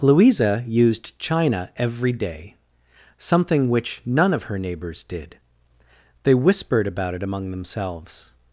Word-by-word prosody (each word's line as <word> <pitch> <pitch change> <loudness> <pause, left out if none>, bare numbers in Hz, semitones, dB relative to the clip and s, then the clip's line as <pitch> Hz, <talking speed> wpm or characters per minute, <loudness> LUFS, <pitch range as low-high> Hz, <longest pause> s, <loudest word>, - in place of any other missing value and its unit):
Louisa 140 - +6
used 115 -1 +1
china 160 - 0
every 120 +1 -1
day 90 -10 -8 0.6
something 170 -6 +2
which 120 0 -1
none 160 +10 +3
of 155 - -2
her 100 -2 -6
neighbors 90 -2 -7
did. 85 -5 -11 0.9
They 135 - +6
whispered 130 - +2
about 90 -2 -4
it 90 - -8
among 95 -1 -5
themselves. 90 -2 -8
115 Hz, 125 wpm, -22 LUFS, 95-135 Hz, 0.9 s, Louisa